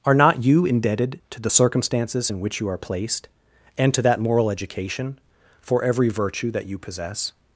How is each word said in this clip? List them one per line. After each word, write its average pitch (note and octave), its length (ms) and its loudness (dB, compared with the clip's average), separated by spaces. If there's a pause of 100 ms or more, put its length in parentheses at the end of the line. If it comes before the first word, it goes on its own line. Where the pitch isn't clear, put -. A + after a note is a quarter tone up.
Are C#3 120 4
not C#3+ 280 6
you D3+ 220 4
indebted A#2+ 540 0 (100)
to - 100 -16
the A2 120 -4
circumstances B2 800 2
in G2 100 -6
which G2+ 220 -6
you G#2 80 -2
are F#2 80 -4
placed, - 520 -6 (500)
and C3+ 160 2
to B2 80 0
that A#2+ 180 4
moral A2+ 300 2
education, G2+ 680 -8 (420)
for - 220 0
every B2 260 2
virtue G#2+ 420 -4
that G2+ 160 -6
you G2 100 -8
possess? F#2 560 -10 (220)